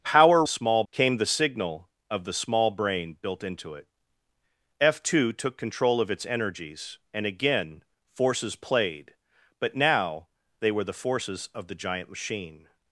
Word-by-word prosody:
"Power 160 +2 +9
small," 115 -5 +2
came 130 -2 +3
the 110 - +1
signal 90 - 0 0.2
of 100 -4 -4
the 95 - -7
small 115 +3 +2
brain 95 -6 -3
built 95 - -6
into 90 -2 -9
it. - - -17 0.9
F 155 0 +5
two 130 -10 +3
took 130 +2 -5
control 120 +1 +1
of - - -2
its - - -4
energies 90 -10 -6
and 105 0 -4
again 95 - 0 0.3
forces 125 -6 0
played, 75 -2 -2 0.4
but - - -3
now 80 +2 +2 0.3
they 110 - +2
were 105 -1 -1
the - - -7
forces 110 -8 -4
of 95 - -11
the - - -9
giant 90 -2 -6
machine. 90 -5 -8
105 Hz, 155 wpm, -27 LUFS, 90-125 Hz, 0.9 s, Power